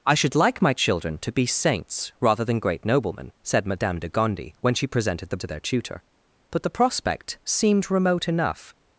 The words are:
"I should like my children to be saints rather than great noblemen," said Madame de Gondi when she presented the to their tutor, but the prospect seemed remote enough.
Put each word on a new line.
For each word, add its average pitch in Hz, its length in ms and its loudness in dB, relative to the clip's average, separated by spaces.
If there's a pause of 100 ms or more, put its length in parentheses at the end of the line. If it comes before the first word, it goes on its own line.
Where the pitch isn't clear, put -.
"I 147 100 6
should 147 200 2
like 185 260 4
my 147 120 4
children 82 460 0
to - 120 -6
be 127 140 2
saints - 720 -2
rather 113 240 4
than 117 160 0
great 92 260 -2
noblemen," 104 460 -2 (120)
said 104 240 0
Madame 95 320 -2
de 85 100 -6
Gondi 101 500 -2
when 123 140 2
she 131 140 -2
presented 98 420 -2
the 98 100 -4
to 92 80 -8
their 78 140 -8
tutor, - 440 -4 (460)
but - 120 -2
the - 80 -2
prospect - 760 -2
seemed 202 460 2
remote 185 380 2
enough. 165 460 -2 (240)